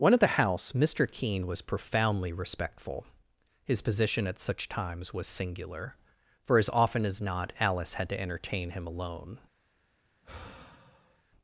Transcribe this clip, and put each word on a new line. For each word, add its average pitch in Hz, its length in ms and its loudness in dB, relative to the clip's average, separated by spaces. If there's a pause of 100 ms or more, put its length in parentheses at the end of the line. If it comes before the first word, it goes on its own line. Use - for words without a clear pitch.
When 190 140 8
at 240 40 2
the 156 220 4
house 95 340 2
Mister 131 320 4
Keene 98 400 -2
was 90 140 -4
profoundly 104 720 0
respectful; - 720 -4 (600)
his 123 160 0
position 107 440 2
at 90 120 -4
such - 280 -2
times 87 460 -6
was 90 140 -2
singular, 85 680 -4 (480)
for 127 140 4
as 110 140 6
often 117 340 4
as 101 160 0
not 92 400 -4
Alice 92 360 0
had 92 120 -2
to 98 120 -4
entertain 90 500 -6
him 87 160 -8
alone. 87 540 -8 (2000)